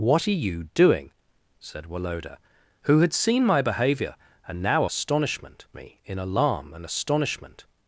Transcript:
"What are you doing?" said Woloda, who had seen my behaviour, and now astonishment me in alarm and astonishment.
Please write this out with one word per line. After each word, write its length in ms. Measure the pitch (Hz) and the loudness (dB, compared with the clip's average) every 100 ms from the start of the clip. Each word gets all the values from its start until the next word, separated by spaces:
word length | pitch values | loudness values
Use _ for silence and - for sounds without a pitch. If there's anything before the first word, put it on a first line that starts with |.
"What 260 | 107 160 - | 4 2 2
are 100 | 196 | 0
you 260 | 107 85 80 | 0 -4 -4
doing?" 380 | - 175 87 69 _ _ _ _ _ | 6 6 6 -2 _ _ _ _ _
said 260 | - 76 | -14 -12
Woloda, 540 | 82 87 87 85 78 - _ _ _ _ | -8 -6 -4 -4 -8 -16 _ _ _ _
who 160 | - 151 | 2 4
had 120 | 165 | 4
seen 320 | - - 247 | 2 0 2
my 160 | 240 156 | 2 2
behaviour, 540 | 127 101 127 139 85 - - _ - | 0 0 0 0 -4 -8 -20 _ -12
and 120 | 87 | -4
now 260 | 95 151 | 0 2
astonishment 840 | 101 - - 147 147 - - - - - | 0 -2 -2 0 0 -4 -12 -20 -20 -18
me 240 | - _ - | -18 _ -10
in 120 | 95 | -6
alarm 560 | 95 98 143 87 73 | -2 0 0 0 -8
and 100 | 82 | -12
astonishment. 800 | 85 - - 151 143 - 131 - - _ | -8 -8 -2 -2 -2 -6 -14 -20 -20 _